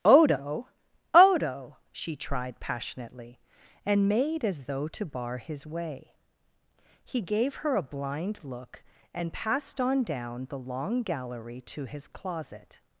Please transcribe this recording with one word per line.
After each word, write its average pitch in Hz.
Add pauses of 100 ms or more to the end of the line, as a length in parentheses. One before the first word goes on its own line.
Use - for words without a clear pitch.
"Odo! 180 (460)
Odo!" 165 (140)
she -
tried 127
passionately, 120 (460)
and 202
made 285
as 160
though 139
to -
bar 123
his 143
way. 156 (920)
He -
gave 214
her 294
a 196
blind 143
look 131 (300)
and 170
passed -
on 262
down 123
the 135
long 135
gallery 123
to -
his 139
closet. - (180)